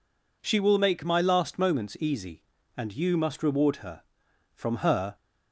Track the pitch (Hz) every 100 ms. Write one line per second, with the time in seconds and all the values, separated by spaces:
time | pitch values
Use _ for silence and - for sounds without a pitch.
0 | _ _ _ _ - 214 202 202 196 180
1 | 165 170 180 180 170 - 185 143 104 -
2 | 156 127 92 78 _ _ _ - 110 104
3 | 180 175 156 139 156 139 147 139 95 80
4 | _ _ _ _ _ _ 117 117 170 110
5 | 98 - _ _ _